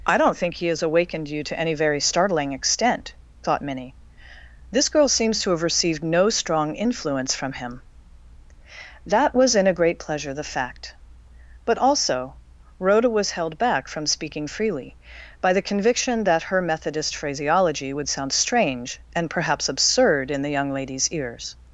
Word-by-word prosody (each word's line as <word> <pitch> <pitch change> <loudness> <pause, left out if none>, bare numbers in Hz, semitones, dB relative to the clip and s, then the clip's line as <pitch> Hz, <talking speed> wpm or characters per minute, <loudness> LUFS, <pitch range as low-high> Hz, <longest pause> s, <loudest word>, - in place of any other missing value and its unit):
"I - - +4
don't 310 -2 +4
think 175 -3 -3
he 175 - -6
has 165 -2 -1
awakened 165 -2 0
you 150 0 -6
to - - -7
any 165 -1 -1
very 150 -1 +1
startling 160 -2 +1
extent!" 130 - +1 0.3
thought - - 0
Minnie. 130 -2 -9 0.8
"This 265 +7 +3
girl 300 -2 +5
seems 225 -3 +2
to 195 - 0
have 170 -2 0
received 165 -1 +1
no 175 +6 +3
strong 155 -7 0
influence 155 - -2
from 135 -1 -6
him." 125 -1 -11 1.2
That 215 +4 +2
was 255 -2 +5
in 195 -1 +4
a 190 - +4
great 170 0 +1
pleasure 150 -3 -6
the 150 +2 -8
fact; - - -7 0.7
but 230 - +1
also, 245 - +1 0.5
Rhoda 210 +7 +4
was 205 -3 +1
held 165 -2 -5
back 240 -1 +1
from 155 -1 -8
speaking 150 0 -2
freely, 150 - -5 0.4
by 185 -1 +3
the 195 - +2
conviction 230 +4 0
that 165 -4 +1
her 185 -1 +1
Methodist 160 -2 -3
phraseology 145 -1 0
would 145 -1 -6
sound 135 -1 -3
strange, 135 - +1
and 170 -2 -2
perhaps 155 -5 0
absurd, 145 - +4
in 140 -2 -3
the 145 +1 -4
young 140 -1 -2
lady's 135 -1 -1
ears. 125 - -8
160 Hz, 165 wpm, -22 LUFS, 145-195 Hz, 1.2 s, girl